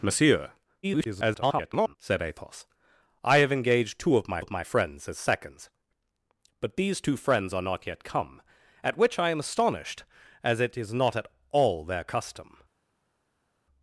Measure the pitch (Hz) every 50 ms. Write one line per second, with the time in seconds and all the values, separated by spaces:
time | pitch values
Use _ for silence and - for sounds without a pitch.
0 | - 101 - - 156 151 117 78 71 - - _ _ _ _ _ - 196 196 151
1 | - 117 101 95 113 110 107 - 117 135 - 147 - _ - - 220 220 - _
2 | - - 101 87 85 80 - - - - - - - _ _ _ _ _ _ _
3 | _ _ _ _ - 120 135 147 143 139 139 135 117 123 120 120 117 104 - -
4 | - 175 139 110 - - 92 82 87 - 101 90 82 - - 120 95 82 - 87
5 | - - 87 - - - 113 - - 73 69 - - - _ _ _ _ _ _
6 | _ _ _ _ _ _ _ _ _ _ _ _ - 107 _ - 190 196 185 -
7 | - 147 139 - - - 131 107 98 92 95 92 90 95 92 85 - 90 85 _
8 | - - - 143 90 65 67 - _ _ _ _ _ _ _ _ - 131 - 156
9 | 220 160 - - 175 170 165 156 143 - - - 233 226 127 80 - - - -
10 | - _ _ - - - - _ - 123 117 113 123 117 - 127 113 101 110 127
11 | 131 120 - 113 - - _ _ _ _ - 147 139 113 90 80 78 82 92 87
12 | 82 - - 120 - - - - 82 - - _ _ _ _ _ _ _ _ _
13 | _ _ _ _ _ _ _ _ _ _ _ _ _ _ _ _